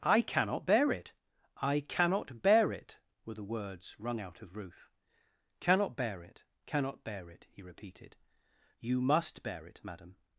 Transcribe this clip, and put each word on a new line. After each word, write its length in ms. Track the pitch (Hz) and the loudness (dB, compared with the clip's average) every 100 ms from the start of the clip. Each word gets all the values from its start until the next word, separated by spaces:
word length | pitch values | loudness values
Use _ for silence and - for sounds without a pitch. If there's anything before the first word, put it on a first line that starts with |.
"I 180 | 147 220 | 6 4
cannot 460 | - 147 104 123 151 | 4 0 2 -2 4
bear 260 | 220 285 | 4 4
it 200 | 92 - _ _ _ _ - | 0 -6 _ _ _ _ -4
I 240 | 139 147 | 0 0
cannot 600 | 147 - 175 196 - 117 | -2 0 2 2 -4 0
bear 300 | 190 220 180 | 6 6 6
it!" 280 | 98 - - _ _ - | -2 -10 -20 _ _ -10
were 80 | |
the 100 | 107 | -8
words 540 | 101 110 101 92 - - | -4 -4 -4 -8 -14 -8
wrung 180 | 117 117 | -4 -4
out 240 | 95 - | -6 -12
of 140 | 92 95 | -12 -10
Ruth. 340 | 95 - - _ _ _ _ _ _ _ | -10 -14 -20 _ _ _ _ _ _ _
"Cannot 380 | - 190 190 120 | 2 4 2 -2
bear 260 | 120 92 | -4 -4
it! 220 | 87 - _ _ | -12 -20 _ _
cannot 400 | - 147 135 - | -4 -2 -2 -6
bear 260 | - 101 87 | -8 -8 -10
it!" 180 | 85 - | -16 -20
he 100 | - | -16
repeated. 540 | 92 85 98 - 92 - _ _ _ _ _ _ | -16 -14 -16 -16 -20 -20 _ _ _ _ _ _
"You 220 | 117 127 | -2 0
must 420 | 127 156 - - | 4 2 2 -8
bear 240 | 117 85 82 | -8 -8 -12
it, 140 | - | -14
madam. 320 | 101 85 87 92 _ | -12 -12 -14 -20 _